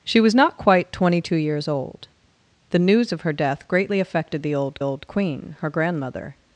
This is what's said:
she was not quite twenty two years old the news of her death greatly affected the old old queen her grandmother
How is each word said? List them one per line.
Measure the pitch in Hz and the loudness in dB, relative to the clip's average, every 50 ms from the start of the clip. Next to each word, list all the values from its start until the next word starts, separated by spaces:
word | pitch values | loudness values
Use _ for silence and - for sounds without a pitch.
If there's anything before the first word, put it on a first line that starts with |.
| _ | _
she | - - 226 | 4 4 6
was | 220 220 208 | 6 6 6
not | 254 285 339 - | 6 4 4 2
quite | - - 208 190 180 175 _ | 0 4 4 4 4 2 _
twenty | - - 185 175 175 175 | -4 0 2 2 2 0
two | 165 - 175 | -2 -2 -2
years | 160 151 151 151 147 151 | -2 0 -2 -4 -4 -4
old | 160 147 139 131 - - - - _ _ _ _ _ _ _ _ _ _ _ _ _ | -4 -4 -4 -4 -8 -12 -18 -20 _ _ _ _ _ _ _ _ _ _ _ _ _
the | - 175 | 0 2
news | 180 185 202 233 240 - | 4 4 4 4 2 0
of | 175 156 | -4 -4
her | - 170 | -4 -4
death | 147 147 151 135 139 - - | -2 0 -2 -2 -2 -4 -4
greatly | - 185 180 196 196 202 196 | -2 0 0 0 0 -2 -2
affected | 185 - - 165 160 - - 151 | -2 0 -2 -4 -4 -2 -6 -4
the | 147 151 147 | -4 -2 -2
old | 139 139 135 - - | -2 -2 -4 -4 -4
old | 139 139 135 139 - | -4 -4 -4 -6 -10
queen | - - 202 202 175 135 - - - 151 - | -6 -4 -2 -2 -2 -4 -6 -10 -14 -12 -8
her | - 156 | -8 -4
grandmother | 147 165 156 175 175 151 135 127 - 92 - - 139 _ _ _ _ | -2 -2 -2 -2 -2 -4 -6 -6 -8 -10 -12 -12 -16 _ _ _ _